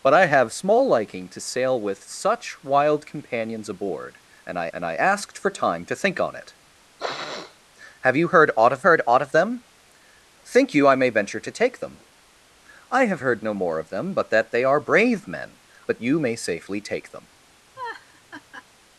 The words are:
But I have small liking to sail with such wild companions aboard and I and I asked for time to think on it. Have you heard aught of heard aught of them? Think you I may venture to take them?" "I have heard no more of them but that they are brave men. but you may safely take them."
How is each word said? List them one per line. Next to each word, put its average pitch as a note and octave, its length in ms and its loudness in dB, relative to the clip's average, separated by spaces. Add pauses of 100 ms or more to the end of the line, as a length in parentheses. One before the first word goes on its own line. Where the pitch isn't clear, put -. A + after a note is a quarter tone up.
But C3+ 100 4
I F3+ 120 6
have C3+ 260 4
small A3+ 360 2
liking G2 420 -2
to - 100 -16
sail B2+ 400 -2
with G#2 260 -6
such - 580 -4
wild D3 420 2
companions A2+ 640 -8
aboard F2 500 -8 (280)
and F2 100 -8
I E2+ 160 -4
and E2+ 100 -6
I E2 120 -4
asked - 420 -2
for - 120 -4
time F#2 360 -4
to - 100 -6
think - 240 -4
on E2+ 160 -2
it. - 220 -20 (1400)
Have B2+ 160 2
you E3 120 2
heard D#3 280 6
aught A#2 160 6
of C#3 100 -8
heard D#3+ 260 4
aught C3 160 4
of C#3 100 -6
them? G#3+ 320 0 (840)
Think - 300 2
you C#3 140 6
I C3+ 80 6
may C3 140 2
venture G#2+ 280 -2
to B2 140 -10
take A#3 260 -2
them?" - 260 -12 (840)
"I B3+ 160 2
have F#3 140 -4
heard A#2+ 240 -2
no G#2+ 100 -2
more F2 240 -2
of D#2+ 120 -8
them C3+ 220 -6
but A#2 180 -4
that A2 200 2
they A#2+ 140 0
are C#3 160 2
brave G3+ 480 0
men. C#2 320 -12 (260)
but - 140 -4
you B2+ 180 0
may B2 200 -2
safely F#2 420 -8
take - 300 -10
them." - 180 -20 (1700)